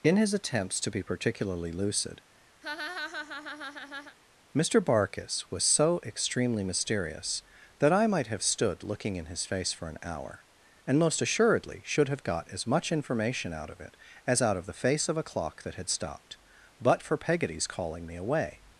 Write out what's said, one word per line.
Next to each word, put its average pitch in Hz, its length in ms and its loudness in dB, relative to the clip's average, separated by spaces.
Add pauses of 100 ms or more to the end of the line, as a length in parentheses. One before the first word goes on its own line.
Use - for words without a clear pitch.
In 170 140 8
his 208 160 4
attempts 107 460 -2
to - 120 -2
be 101 120 -2
particularly 90 680 -2
lucid, 98 520 -2 (2250)
Mister 165 260 4
Barkis 107 720 2
was 90 120 -4
so 170 440 4
extremely 117 580 0
mysterious, 92 800 -2 (380)
that 147 120 8
I 208 140 6
might 170 220 2
have 107 140 -4
stood - 400 2
looking 101 340 -4
in 82 100 -6
his 87 180 -6
face 92 300 -2
for 80 160 -8
an 76 120 -10
hour, 76 440 -8 (400)
and 135 120 4
most 165 220 4
assuredly 120 640 2
should 143 240 2
have 139 160 -4
got 82 240 -2
as - 180 -8
much 151 280 0
information 120 580 -2
out 78 180 -8
of - 120 -16
it - 160 -16 (280)
as 127 140 4
out 107 160 4
of 87 80 -4
the 90 160 -10
face 147 300 2
of 160 80 0
a 156 60 -2
clock - 400 -4
that 90 100 -6
had - 160 -8
stopped, - 480 -6 (420)
but 127 220 6
for 151 160 0
Peggotty's 95 500 0
calling 85 380 -6
me 85 100 -10
away. 104 460 -2 (180)